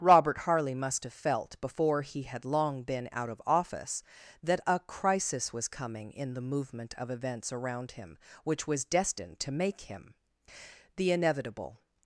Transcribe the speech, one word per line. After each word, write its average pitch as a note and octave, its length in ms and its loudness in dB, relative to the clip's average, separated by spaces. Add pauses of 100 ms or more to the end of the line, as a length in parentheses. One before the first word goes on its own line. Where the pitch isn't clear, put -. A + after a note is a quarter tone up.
Robert E3 380 10
Harley D#3 340 2
must C3+ 300 -4
have B2 100 -10
felt - 480 -2
before D3 400 0
he C#3+ 220 -8
had B2 200 -10
long C#3+ 380 0
been B2 300 -4
out A#2+ 180 -4
of A2 160 -8
office D#3 560 0 (400)
that E3+ 240 2
a F3+ 140 4
crisis - 760 0
was A#2 140 -4
coming A2 440 -8
in C3 220 -6
the B2 80 -6
movement C3 560 -4
of B2 140 -6
events B2 420 -6
around B2 380 -6
him E2+ 260 -16 (260)
which D#3 220 -2
was D3 180 0
destined C3 560 0
to - 120 -6
make F3+ 300 -2
him" - 340 -14 (800)
the F#3 160 2
inevitable." C3+ 680 0 (280)